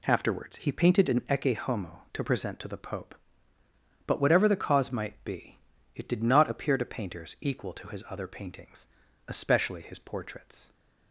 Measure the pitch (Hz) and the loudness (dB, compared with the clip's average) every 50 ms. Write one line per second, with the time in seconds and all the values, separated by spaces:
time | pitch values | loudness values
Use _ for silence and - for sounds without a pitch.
0 | - - 123 - - 117 95 - - - - - - 143 - - 170 180 185 - | 4 4 2 4 4 -2 -2 -2 -8 -12 -14 -4 -4 -4 2 6 6 6 8 6
1 | 180 151 120 123 - - 139 - - 135 113 - - - 123 104 92 82 85 - | 4 4 2 0 2 0 0 2 2 0 0 0 -2 -2 -2 -2 -4 -6 -10 -18
2 | - _ - - 113 - 131 110 - 104 98 - - 101 101 - - - - 95 | -18 _ -8 -6 0 0 0 0 0 -6 -6 -6 -8 -10 -10 -10 -8 -8 -8 -8
3 | - _ - _ _ _ _ _ _ _ _ _ _ _ _ _ _ _ _ _ | -8 _ -20 _ _ _ _ _ _ _ _ _ _ _ _ _ _ _ _ _
4 | _ - 127 - 139 143 160 185 208 208 208 202 - - 147 139 131 - 131 117 | _ -2 0 2 4 4 6 6 6 4 2 0 2 2 4 4 4 2 -2 -4
5 | 107 104 - - - - 95 87 - - - _ _ _ _ _ _ _ _ - | -4 -4 -8 -8 -6 -6 -6 -6 -10 -18 -20 _ _ _ _ _ _ _ _ -12
6 | - - 123 107 113 117 127 143 156 - 113 - - - 139 123 120 - - - | -4 -4 -2 0 2 4 6 6 6 4 0 -4 0 0 2 2 0 -4 -4 -6
7 | 104 90 - 85 82 - - _ - 143 131 - - 95 85 - - - - 95 | -6 -6 -8 -10 -12 -12 -14 _ -4 -4 -4 -4 -8 -8 -8 -8 -10 -10 -10 -10
8 | - - 101 95 95 - - - 101 90 - - 87 _ - - - _ _ _ | -8 -8 -8 -8 -8 -8 -8 -10 -10 -10 -10 -12 -18 _ -18 -20 -20 _ _ _
9 | _ _ _ _ _ - - - - - 127 117 - - 92 85 - - 92 - | _ _ _ _ _ -6 -4 -4 2 4 4 4 4 -2 -6 -10 -10 -12 -14 -14
10 | _ - - 95 90 - - - - _ - - - - _ _ _ _ _ _ | _ -8 -8 -8 -8 -8 -14 -14 -14 _ -16 -16 -16 -18 _ _ _ _ _ _
11 | _ _ | _ _